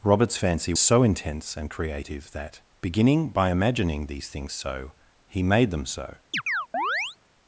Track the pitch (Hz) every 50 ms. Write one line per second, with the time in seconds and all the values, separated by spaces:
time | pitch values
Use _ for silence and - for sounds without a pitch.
0 | - 101 101 104 117 110 - - - 92 85 80 - - 85 - - - 117 123
1 | 131 110 87 - - 82 73 78 - - - 76 76 76 - - 82 78 73 73
2 | 71 - 76 71 69 - - 73 71 76 - - _ _ _ _ - 92 82 107
3 | 110 131 143 160 160 123 98 95 95 92 90 90 98 120 123 120 101 85 78 73
4 | 76 71 71 69 - - - 73 69 71 - - - 69 67 65 65 67 _ _
5 | _ _ _ _ _ _ - 95 90 92 101 113 127 107 85 76 67 - - -
6 | 64 - - _ _ _ - - 1077 1077 - - 1047 _ - 740 906 - 1077 -
7 | 807 - - _ _ _ _ _ _